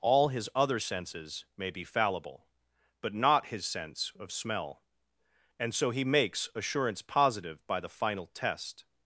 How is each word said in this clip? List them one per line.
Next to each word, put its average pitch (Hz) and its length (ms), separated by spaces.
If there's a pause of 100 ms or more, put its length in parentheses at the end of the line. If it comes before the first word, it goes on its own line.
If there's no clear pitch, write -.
All 139 280
his 120 260
other 135 240
senses 85 640 (100)
may 95 140
be 87 140
fallible, 87 640 (540)
but 104 120
not 135 340
his 107 200
sense 80 520
of 98 120
smell, 90 500 (800)
and 117 160
so 131 160
he 131 120
makes 131 520
assurance 117 480
positive 104 640
by 95 120
the 85 100
final 104 360
test. - 600 (200)